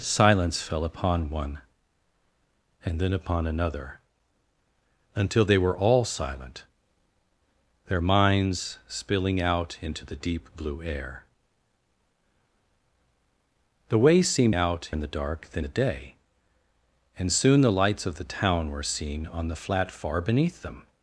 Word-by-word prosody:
Silence 95 -8 +4
fell 80 0 -4
upon 85 -1 -2
one, 75 -1 -7 1.2
and 85 -4 -4
then 95 0 0
upon 85 -3 -2
another, 80 -4 -5 1.1
until 105 +3 +2
they 100 -1 +5
were 90 0 +1
all 120 +6 +5
silent, 65 - -7 1.2
their 90 - -2
minds 95 0 +2
spilling 95 -1 -2
out 85 -1 -1
into 80 -1 -8
the - - -12
deep 85 0 -6
blue 80 -1 -8
air. 70 -6 -9 2.6
The 110 - +3
way 160 +9 +8
seemed 135 - +3
out 85 -1 -1
in 75 - -5
the 75 - -5
dark 75 +2 -7
than 80 - -5
the 75 - -6
day; - - -3 1.0
and 90 -1 -3
soon 130 +11 +6
the 125 -4 +6
lights 95 +1 +1
of - - -5
the - - -11
town 85 -6 -1
were 70 0 -8
seen 75 +2 -4
on 85 -1 -7
the 85 - -6
flat 95 +3 -2
far 80 -2 -5
beneath 145 - 0
them. - - -14
85 Hz, 135 wpm, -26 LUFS, 80-100 Hz, 2.6 s, way